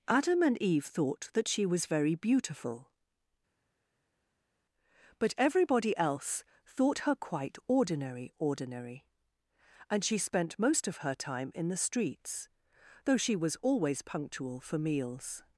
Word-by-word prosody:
Adam 310 +10 +4
and 280 -8 +4
Eve 165 -8 +2
thought 145 -4 -2
that 225 0 +1
she 210 - +2
was 175 -2 +2
very 155 0 +2
beautiful, 155 - -1 2.3
but 220 -2 +1
everybody 260 - +4
else 150 -5 0 0.2
thought 280 +1 +1
her 290 - +4
quite 165 - -6
ordinary 140 - 0
ordinary, 130 -4 -5 0.8
and 210 -2 0
she 215 +4 +3
spent 180 0 -1
most 265 0 +4
of 185 - -4
her 135 -3 -3
time 130 -1 -6
in 170 -1 -3
the 185 +1 -2
streets, 415 - -2 0.5
though 270 -2 +4
she 230 0 +2
was 165 -4 -1
always 245 - +1
punctual 135 -6 -7
for 160 +3 -4
meals. 135 -5 -3
170 Hz, 130 wpm, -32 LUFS, -, 2.3 s, Adam